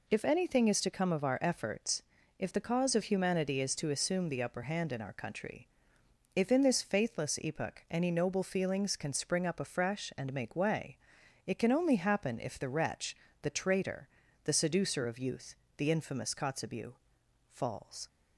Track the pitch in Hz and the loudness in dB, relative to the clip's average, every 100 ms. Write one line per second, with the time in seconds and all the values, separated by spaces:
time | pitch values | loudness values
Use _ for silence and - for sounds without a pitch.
0 | _ 220 254 320 359 254 226 196 190 - | _ 0 4 2 2 4 4 4 0 0
1 | 185 156 139 127 175 165 110 - - - | 0 2 0 0 0 0 -4 -4 -4 -6
2 | _ _ _ _ 185 202 - 247 262 233 | _ _ _ _ -4 -2 0 2 4 2
3 | - 196 180 170 147 135 135 - 160 139 | 2 2 4 2 2 0 0 -2 -2 0
4 | - 190 175 127 120 120 120 165 165 120 | 0 0 0 -2 -2 -4 -4 -2 -2 -4
5 | 101 - 107 104 - - - _ _ _ | -6 -8 -10 -8 -12 -14 -20 _ _ _
6 | _ _ _ - 190 247 269 240 - 196 | _ _ _ -2 4 6 6 4 2 2
7 | 226 - 151 - 156 147 113 - _ 165 | 2 0 -4 -2 -4 -4 -6 -6 _ 0
8 | 175 170 185 190 180 190 185 190 202 - | 2 2 2 0 -2 -2 0 0 -2 -2
9 | 143 - - 175 175 - 143 - 180 202 | -4 -4 -2 0 0 -4 -6 -2 -2 -2
10 | - - 135 135 117 160 208 151 - - | -8 -6 -4 -4 -4 0 0 0 -4 -16
11 | _ - - _ - 190 233 277 349 233 | _ -20 -20 _ -6 2 4 4 4 4
12 | 185 208 135 117 131 - 135 147 151 - | 4 0 0 -4 -8 -6 -4 0 0 -2
13 | - - - _ 147 - 190 190 175 - | -8 -10 -20 _ -4 -2 2 2 0 -6
14 | - _ _ _ - 151 160 180 190 - | -12 _ _ _ 0 2 4 2 2 0
15 | 120 117 127 - - - _ - 147 160 | -4 -2 -4 -4 -12 -18 _ -2 0 0
16 | - 135 107 - 143 - - 120 117 - | 0 -6 -4 -4 -4 -4 -8 -8 -10 -14
17 | _ _ _ _ _ - 127 104 - - | _ _ _ _ _ -4 -4 -4 -12 -14
18 | - _ _ | -14 _ _